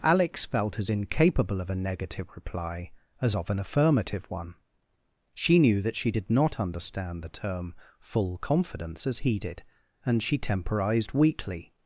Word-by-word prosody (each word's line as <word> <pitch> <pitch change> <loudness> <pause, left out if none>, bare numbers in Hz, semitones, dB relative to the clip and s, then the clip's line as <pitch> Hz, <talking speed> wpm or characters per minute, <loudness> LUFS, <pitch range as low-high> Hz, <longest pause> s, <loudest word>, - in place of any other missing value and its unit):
Alex 170 +1 +4
felt 105 +2 -2
as 105 - +4
incapable 110 - +2
of 90 0 -7
a 95 - -2
negative 95 -2 -5
reply 85 0 -8 0.3
as 120 -5 +3
of 85 -5 -4
an 100 -1 -1
affirmative 115 - +1
one. 85 -1 -8 0.8
She 170 +1 +5
knew 110 -10 +5
that 110 +2 -3
she 115 - +1
did 110 -3 -3
not 140 +6 +3
understand 85 -2 -1
the 80 - -10
term 90 -4 -6 0.2
"full 95 -5 -3
confidence" 90 - -1
as 130 -3 +4
he 120 -7 0
did, - - -9 0.4
and 115 -3 +1
she 145 +5 +2
temporized 105 +1 -1
weakly. 135 - 0
100 Hz, 155 wpm, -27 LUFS, 90-125 Hz, 0.8 s, She